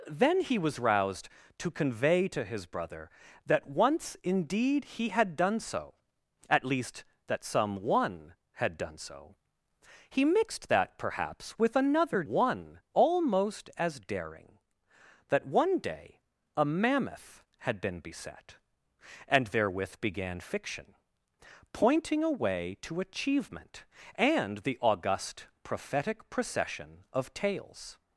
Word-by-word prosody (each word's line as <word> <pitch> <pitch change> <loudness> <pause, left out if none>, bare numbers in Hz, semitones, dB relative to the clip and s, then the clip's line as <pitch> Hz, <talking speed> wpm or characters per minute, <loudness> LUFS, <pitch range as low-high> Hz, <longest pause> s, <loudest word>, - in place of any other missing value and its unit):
Then 275 - +4
he 275 -8 0
was 155 - -1
roused 100 -5 +2 0.3
to 175 - -3
convey 155 - +3
to - - -3
his 110 -6 -7
brother 85 -2 -9 0.4
that - - +3
once 250 - +2
indeed 195 - +1
he 230 0 -4
had 220 -7 +2
done 190 +7 +2
so, - - -7 0.5
at - - +5
least 130 -2 -3 0.2
that - - -2
some 100 -2 0
one 85 -3 0 0.2
had - - -2
done - - -7
so, - - -13 0.7
he 270 - +3
mixed 425 +8 +2
that - - +3
perhaps - - -6
with 230 +2 +3
another 285 +4 +3
one - - 0
almost 225 - +3
as 170 -5 -2
daring, 80 -5 -9 0.7
that 140 - +2
one 285 - +4
day - - -9 0.4
a 150 0 +4
mammoth 235 - 0 0.2
had 100 - -3
been 90 -2 -4
beset; - - -14 0.7
and 135 -4 +5
therewith 95 -3 -1
began 95 -4 -4
fiction, 205 - -7 0.8
pointing 310 0 +3
a 325 - +2
way 95 - -2
to 170 +2 -5
achievement, 275 +7 -3 0.3
and 105 +1 +3
the 130 +4 -3
august - - 0 0.2
prophetic 215 +11 -4
procession 90 - -4
of 130 0 -3
tales. 200 -1 -5
170 Hz, 125 wpm, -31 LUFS, -, 0.8 s, at